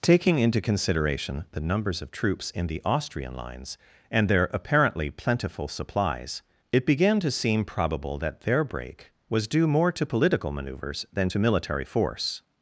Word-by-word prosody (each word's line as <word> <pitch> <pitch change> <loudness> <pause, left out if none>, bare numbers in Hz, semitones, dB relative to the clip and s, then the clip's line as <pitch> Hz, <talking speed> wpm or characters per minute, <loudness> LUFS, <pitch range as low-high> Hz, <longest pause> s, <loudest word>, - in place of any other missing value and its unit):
Taking 175 -2 +6
into 115 -1 +3
consideration 80 - -1
the 75 - -6
numbers 95 +2 -1
of - - -11
troops - - -2
in 85 - -4
the 80 0 -5
Austrian 70 - -2
lines 65 +1 -10 0.3
and 110 -2 +3
their 90 -3 +4
apparently 75 -3 +2
plentiful 120 - -3
supplies, - - -3 0.3
it 125 +1 +3
began 190 +8 +5
to 155 -7 0
seem 110 -4 +1
probable 75 -5 -3
that - - -5
their - - +2
break 60 0 -10 0.2
was 110 -1 0
due 160 +7 +3
more 160 +4 +4
to 155 -2 -2
political 110 - +2
maneuvers 70 -2 -7
than 95 -2 0
to 95 +3 -1
military 105 -3 +1
force. - - -2
100 Hz, 160 wpm, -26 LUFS, -, 0.3 s, Taking